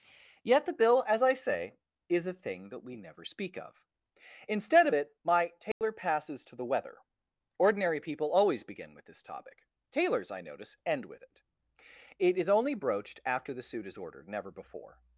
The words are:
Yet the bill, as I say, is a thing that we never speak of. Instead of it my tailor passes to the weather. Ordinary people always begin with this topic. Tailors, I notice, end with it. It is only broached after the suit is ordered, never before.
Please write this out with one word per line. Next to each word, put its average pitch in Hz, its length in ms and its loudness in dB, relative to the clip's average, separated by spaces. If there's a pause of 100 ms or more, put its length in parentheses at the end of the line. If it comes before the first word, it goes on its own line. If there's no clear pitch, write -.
(420)
Yet 277 220 6
the 349 80 -4
bill, 240 340 6
as 220 140 4
I 262 120 6
say, 104 400 -2 (360)
is 170 180 2
a 185 60 -6
thing 98 360 -10
that 123 140 -14
we 123 120 -14
never 85 300 -18
speak 92 320 -10
of. - 280 -16 (600)
Instead 311 400 6
of 202 80 2
it 143 180 0 (120)
my 175 360 2
tailor 220 340 -4
passes 156 520 -4
to - 120 -16
the 123 80 -6
weather. 120 340 -2 (580)
Ordinary 185 440 2
people 151 320 -4
always 180 320 4
begin 82 300 -14
with 73 100 -20
this - 180 -18
topic. - 440 -16 (240)
Tailors, 220 400 0
I 95 100 -6
notice, 80 440 -14
end 143 200 -2
with 71 180 -16
it. - 200 -20 (760)
It 180 180 4
is 175 120 0
only 240 260 2
broached 113 500 -2
after 127 280 -2
the 123 100 -8
suit 110 240 -8
is 90 100 -12
ordered, 80 320 -12
never 98 220 -8
before. - 500 -16 (160)